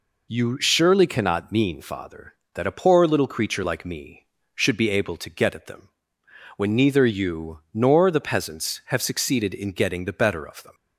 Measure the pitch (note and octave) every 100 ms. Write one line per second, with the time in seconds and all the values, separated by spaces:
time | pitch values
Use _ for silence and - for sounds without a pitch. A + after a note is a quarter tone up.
0 | _ _ _ A#2 A#2+ B2+ - - E3+ G3
1 | F3 C3 F#2+ E2+ - A2+ G2+ C#2+ - C2+
2 | - D#2 - _ _ - F#2 - F#3 F3
3 | E3+ D3+ C3 - G#2 - F2+ E2 F2 E2
4 | D2 - _ _ _ - - A2 A2 G2+
5 | F#2+ E2+ E2 - A2 - - F#2+ _ _
6 | _ _ _ - - - G2+ A2+ C#3 C#3
7 | B2+ G2 F#2+ D#2+ D#2+ D#2+ _ A2 B2+ D#3
8 | F#3 D3+ - G#2+ - D#2 - - - B2+
9 | - - - C3 G#2 - G2+ F2 E2+ F2+
10 | F#2 - A2+ E2+ D2 - - _ _